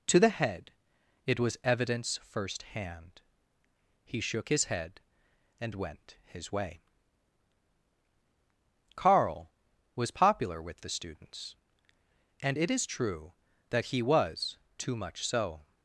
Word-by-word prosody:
To 175 - +9
the 225 - +9
Head 115 - -2 0.5
it 125 -2 +2
was 120 -3 +1
evidence 120 -1 +1
first 95 -4 -5
hand. 90 -4 -10 0.8
He - - -5
shook 110 -2 -3
his 150 0 +5
head 85 +1 -5 0.6
and 115 -3 -6
went 95 -6 -9
his 85 -3 -12
way. 90 -5 -4 2.1
Carl 80 0 +5 0.4
was 120 -1 -1
popular 185 - +4
with 85 0 -12
the - - -11
students, - - -8 0.9
and 140 +1 +1
it 165 +3 +1
is 260 -1 +2
true 90 -11 -4 0.4
that 120 -1 +1
he 130 -3 0
was 115 - +2 0.2
too 125 - -3
much 100 -6 -6
so. 90 -11 -1
110 Hz, 120 wpm, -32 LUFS, 85-125 Hz, 2.1 s, To